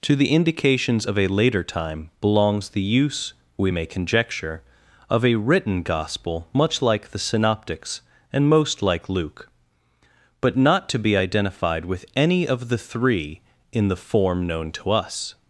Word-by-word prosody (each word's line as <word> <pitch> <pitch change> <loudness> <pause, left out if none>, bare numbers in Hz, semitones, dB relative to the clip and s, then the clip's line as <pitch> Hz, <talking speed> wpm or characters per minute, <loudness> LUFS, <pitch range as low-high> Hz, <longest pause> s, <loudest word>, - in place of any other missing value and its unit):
To 145 - +4
the 140 0 +3
indications 135 -7 +3
of 100 +1 -2
a 95 - +4
later 100 -1 +2
time 80 -1 -7
belongs 105 -1 +2
the 100 - -4
use, 130 +9 0 0.2
we 95 -1 0
may 85 -2 -3
conjecture, 90 -3 -2 0.5
of 115 +2 +2
a 120 -2 +5
written 110 - +1
Gospel 85 +1 -5
much 160 +2 +2
like 110 -4 +1
the 105 - -9
Synoptics 110 +1 -2 0.3
and 140 +1 +2
most 155 -6 +3
like 90 -3 0
Luke, 90 -5 -5 0.9
but - - +1
not 155 +9 +4
to - - 0
be 105 -2 +2
identified 95 -4 -1
with 95 0 -6
any 170 +5 +3
of 130 -3 -3
the 120 - 0
three 115 - -2 0.3
in 105 -3 +1
the 95 - 0
form 90 0 0
known 80 -2 -4
to - - -7
us. - - -2
105 Hz, 160 wpm, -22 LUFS, 90-130 Hz, 0.9 s, a